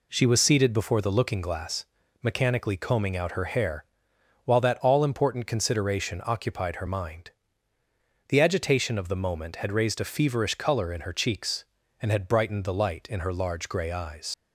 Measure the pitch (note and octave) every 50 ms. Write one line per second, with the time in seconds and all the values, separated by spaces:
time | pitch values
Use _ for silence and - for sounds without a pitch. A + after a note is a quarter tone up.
0 | _ _ - - C#3 A#2 A#2+ A#2 - - D3+ C3+ C3+ B2 G#2+ A2 G2 - A#2+ A2
1 | G2 G2+ F#2+ A2 - - G#2+ F#2+ F2 F2 E2+ D#2+ E2+ - - - - _ _ _
2 | _ _ _ _ - A#2 - - C3+ B2 B2 A#2 - - G2+ - - - B2+ A2+
3 | G2+ F#2+ F#2 F2+ F2+ E2+ - F#2 F#2 - - B2+ A2 E2+ D2+ D2+ - _ _ _
4 | _ _ _ _ _ _ _ _ _ - A#2+ B2 A#2 B2 B2 - - B2+ C3+ D3
5 | D3+ C#3+ C3+ - C#3+ C3+ A#2 B2 A2+ - A#2+ A2 - - B2 A2 G2 G2+ G2+ G2
6 | - - F#2+ F#2 - A#2 A#2 G#2+ - A2+ - - F#2 F2 E2 - F#2+ F2+ F#2+ G2
7 | F2+ D#2 D#2 E2+ - - _ _ _ _ _ _ _ _ _ _ _ _ _ _
8 | _ _ _ _ _ - C3+ C3+ D3+ E3+ F3+ F3 - - C#3 B2+ - - A#2 G#2
9 | F#2 F2 F#2+ F#2 F#2+ F#2 F2 D#2+ D#2+ E2 - - - G2+ G2+ A2 A2+ A2 - -
10 | G#2 - - - D3+ C#3 B2 A#2 G#2+ G2 - - - - D3 A#2+ F#2 E2+ F2 E2
11 | - F2+ F2+ - - - G#2 - - - - - - _ _ _ _ _ _ _
12 | - G#2 G#2+ G#2 F#2 - A#2 A2 A2+ G2 G#2 G#2 F#2 G2 F2+ F#2+ G#2+ F#2+ E2 E2
13 | _ - - F#2 E2 F#2 F2+ F2+ F#2+ F2+ E2+ E2+ - - - F#2+ E2 E2 F2 F2
14 | E2+ D2+ D#2 D#2 - - - _ _ _